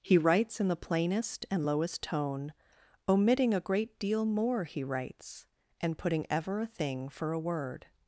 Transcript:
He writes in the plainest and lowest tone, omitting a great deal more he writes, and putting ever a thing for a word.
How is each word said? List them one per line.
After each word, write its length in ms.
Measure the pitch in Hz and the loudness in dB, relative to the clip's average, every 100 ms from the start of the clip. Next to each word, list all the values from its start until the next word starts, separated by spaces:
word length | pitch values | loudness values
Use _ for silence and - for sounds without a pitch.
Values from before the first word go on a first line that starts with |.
He 160 | - 180 | 6 6
writes 420 | 160 180 226 - | 6 4 2 0
in 80 | 196 | 0
the 80 | |
plainest 680 | 170 - 165 170 202 - - - | 0 -2 0 0 -2 -4 -10 -4
and 160 | 190 | -2
lowest 380 | 147 147 170 - | 0 0 -2 -4
tone, 500 | - 151 143 139 143 - _ _ _ _ - | -4 -2 -2 -4 -8 -12 _ _ _ _ 2
omitting 440 | 196 202 254 247 | 4 6 4 4
a 80 | 196 | 2
great 380 | - 196 220 _ | 0 -2 -2 _
deal 260 | 202 214 | -2 0
more 380 | 220 208 226 240 | 0 0 0 -2
he 220 | 165 - | -4 -6
writes, 640 | 135 131 127 - - - _ _ _ _ | -4 -4 -4 -12 -18 -18 _ _ _ _
and 180 | 165 160 | -4 -2
putting 260 | 175 160 - | 0 0 0
ever 300 | 160 165 208 | -2 -2 -4
a 60 | 226 | -6
thing 420 | - 147 131 135 | -4 -4 -4 -8
for 240 | - 156 | -6 -4
a 80 | 165 | -2
word. 480 | 165 170 135 127 - _ | -2 -4 -4 -10 -16 _